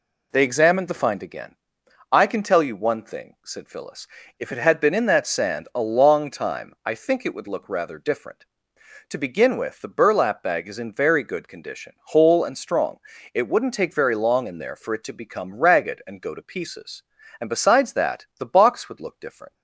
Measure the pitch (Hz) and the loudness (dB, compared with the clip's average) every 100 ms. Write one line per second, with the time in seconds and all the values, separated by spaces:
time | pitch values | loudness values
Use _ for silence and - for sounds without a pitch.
0 | _ _ _ 131 135 120 165 185 175 170 | _ _ _ 0 2 4 4 4 -2 -2
1 | 123 98 87 73 - _ _ _ _ _ | -2 -2 -8 -14 -16 _ _ _ _ _
2 | _ 139 208 226 202 180 143 98 110 110 | _ 2 2 0 2 2 2 -2 -2 -2
3 | - 71 55 _ - - 78 80 - - | -8 -14 -14 _ -16 -16 -14 -14 -14 -18
4 | - - - _ 117 123 156 156 151 190 | -20 -20 -20 _ -10 0 2 4 2 0
5 | 240 160 - - 101 78 82 123 110 117 | 2 0 0 -2 -2 -4 -6 -6 -2 6
6 | 143 151 147 - 107 64 55 _ 110 113 | 6 6 0 -6 -6 -6 -10 _ -8 -8
7 | - 262 175 - 104 95 - 92 82 80 | -4 -4 -4 -8 -8 -10 -6 -6 -6 -6
8 | 147 143 - - _ _ _ _ _ - | -6 -6 -8 -20 _ _ _ _ _ -20
9 | _ 156 135 139 254 151 78 - 101 98 | _ -6 -6 2 2 2 -6 -6 -10 2
10 | 185 214 120 - 95 85 85 104 117 101 | 2 4 0 -2 -4 -4 -6 -10 -10 0
11 | 143 160 107 87 - 87 73 64 - _ | 2 2 -2 -8 -10 -16 -14 -14 -16 _
12 | - 156 160 170 - 135 - 165 90 - | 0 4 6 4 0 -8 -4 -2 -2 -6
13 | - - - - - 196 254 233 170 - | -20 -20 -6 -4 0 0 -2 -2 -4 0
14 | 131 110 113 127 117 85 65 64 - 110 | 0 0 0 0 -2 -10 -12 -10 -6 -6
15 | - 117 113 104 92 107 165 165 95 - | -8 -14 -12 -10 -10 2 4 4 2 -10
16 | - 98 90 78 - 185 165 - - - | -14 -10 -10 -10 -12 -10 -10 -14 -16 -20
17 | _ _ - - 113 113 190 247 254 - | _ _ -20 -12 -8 0 4 4 2 -2
18 | 76 64 _ _ 120 185 226 - - 82 | -2 -4 _ _ 2 6 6 2 -16 -12
19 | 78 _ 78 _ - _ | -14 _ -16 _ -20 _